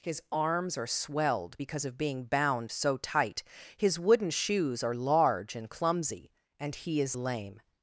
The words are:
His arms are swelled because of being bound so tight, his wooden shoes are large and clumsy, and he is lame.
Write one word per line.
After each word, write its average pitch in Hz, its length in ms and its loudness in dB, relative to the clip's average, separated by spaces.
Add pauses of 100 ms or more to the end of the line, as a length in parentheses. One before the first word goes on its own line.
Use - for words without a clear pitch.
His 160 200 -6 (100)
arms 165 460 0
are 120 100 -4
swelled 135 720 0
because 139 280 -4
of 127 120 -6
being 135 280 -2
bound 131 460 2
so 139 300 0
tight, - 440 0 (340)
his 180 220 2
wooden 202 320 4
shoes 151 540 0
are 120 100 -2
large 123 640 2
and 113 140 -8
clumsy, 165 600 -2 (300)
and 147 140 -6
he 156 260 -2
is 135 160 0
lame. 117 460 -4 (220)